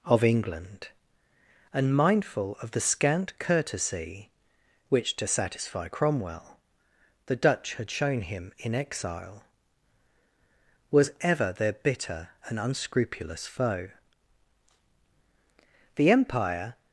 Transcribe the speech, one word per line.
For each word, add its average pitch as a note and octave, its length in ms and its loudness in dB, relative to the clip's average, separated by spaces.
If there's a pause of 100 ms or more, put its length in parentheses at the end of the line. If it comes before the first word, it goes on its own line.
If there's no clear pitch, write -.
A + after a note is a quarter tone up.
of A#2 180 6
England, G2+ 640 0 (840)
and C3+ 220 2
mindful D3 640 2
of A#2 100 -12
the - 80 -2
scant E3 600 0
courtesy G2 880 -2 (600)
which, B2 260 0
to G#2 120 -4
satisfy - 600 -4
Cromwell, F#2+ 720 -4 (680)
the C3+ 80 0
Dutch - 400 2
had A2 160 -8
shown C#3 320 -2
him F#2 340 -10
in A2+ 160 -4
exile, F#2+ 680 -8 (1500)
was C#3+ 200 6 (100)
ever D3+ 320 2
their G#2+ 200 0
bitter F#2+ 560 -4 (180)
and A2 120 -6
unscrupulous G#2+ 880 -4
foe. G2 420 -2 (2000)
The D3+ 140 6
empire A2+ 640 2 (180)